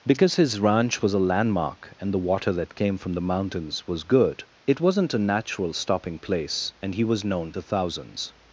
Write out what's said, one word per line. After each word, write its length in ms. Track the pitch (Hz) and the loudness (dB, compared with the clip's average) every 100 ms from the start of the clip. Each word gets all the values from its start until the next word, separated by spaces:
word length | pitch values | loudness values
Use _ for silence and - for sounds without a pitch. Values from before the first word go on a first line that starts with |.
Because 300 | - 226 185 | 2 4 4
his 240 | - 151 104 | 4 2 4
ranch 440 | 104 107 120 - | 4 4 2 2
was 100 | 104 | 2
a 60 | 98 | 2
landmark 720 | 92 92 113 95 76 - - - | 4 4 2 2 -2 -6 -20 -8
and 120 | 98 | -2
the 60 | 95 | -2
water 340 | 90 95 - | 0 0 0
that 200 | 87 80 | -2 -4
came 240 | - 104 95 | -2 -2 -2
from 160 | 92 | -4
the 80 | 87 | -2
mountains 680 | 90 92 98 92 78 - - | 0 -2 -2 -4 -6 -8 -6
was 160 | 85 | -6
good, 420 | - 131 90 67 - _ | 2 4 4 0 -16 _
it 160 | - 139 | -2 2
wasn't 320 | 175 190 170 | 2 2 0
a 60 | 117 | 0
natural 540 | 101 104 - - 87 | 0 0 -2 -4 -4
stopping 440 | 80 - 92 92 82 | -4 -2 -2 -2 -10
place 560 | - 90 73 - - - | -4 -4 -2 -6 -8 -8
and 140 | 98 | -8
he 80 | 95 | -2
was 200 | 113 110 | 0 0
known 300 | 101 92 82 | 0 -2 -4
to 100 | 95 | -10
thousands. 720 | - 101 90 78 60 50 - - _ | -4 -2 -2 -6 -12 -12 -12 -14 _